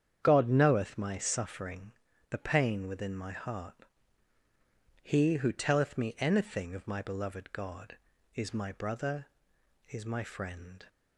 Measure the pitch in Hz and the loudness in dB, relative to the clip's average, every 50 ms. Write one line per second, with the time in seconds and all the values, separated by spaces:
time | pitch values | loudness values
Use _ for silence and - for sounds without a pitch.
0 | _ _ _ _ - 160 151 143 123 117 127 135 147 151 131 104 95 - - - | _ _ _ _ 4 6 6 6 6 6 6 6 8 8 6 4 2 -2 -4 -6
1 | 101 101 98 95 - - - - 107 - - - 98 90 92 92 95 107 - _ | -4 -4 -4 -4 -2 -2 -2 -2 -4 -6 -8 -10 -8 -8 -8 -10 -12 -16 -18 _
2 | _ _ _ _ _ _ - - _ - - 151 135 117 107 98 95 92 98 95 | _ _ _ _ _ _ -8 -6 _ 2 2 4 4 4 2 -2 -2 -4 -6 -4
3 | 104 98 95 95 92 95 92 - - 127 113 98 85 87 - _ - _ _ _ | -4 -6 -4 -6 -6 -8 -8 -8 -6 -6 -6 -6 -8 -10 -14 _ -20 _ _ _
4 | _ _ _ _ _ _ _ _ _ _ _ _ _ _ _ _ _ _ _ _ | _ _ _ _ _ _ _ _ _ _ _ _ _ _ _ _ _ _ _ _
5 | _ - - 147 147 160 165 139 131 120 110 - - - 143 147 143 - - - | _ 2 4 6 6 6 4 4 2 0 0 0 2 4 4 4 4 2 0 -4
6 | 120 113 - - 131 151 196 208 - - - 104 90 85 92 95 - - 101 101 | -2 -2 -2 0 2 4 4 2 2 0 -4 -6 -4 -4 -8 -8 -6 -4 -6 -4
7 | 98 - 98 98 101 98 - 95 90 - - - 101 92 87 92 98 - - _ | -4 -4 -4 -4 -4 -4 -6 -8 -12 -10 -8 -8 -8 -8 -8 -12 -14 -16 -20 _
8 | _ _ _ _ _ _ _ - 110 - - 110 101 98 95 _ 104 104 113 - | _ _ _ _ _ _ _ -6 -6 -4 -4 -4 -4 -4 -6 _ -4 -4 -4 -2
9 | - 143 143 147 139 _ _ _ _ _ _ _ _ _ _ _ _ _ - 113 | -4 -4 -4 -6 -8 _ _ _ _ _ _ _ _ _ _ _ _ _ -12 -10
10 | 107 113 117 117 110 - - - 98 90 87 85 85 87 92 92 - - _ _ | -6 -4 -4 -4 -6 -8 -8 -8 -8 -8 -8 -12 -14 -16 -18 -20 -20 -20 _ _
11 | _ _ _ | _ _ _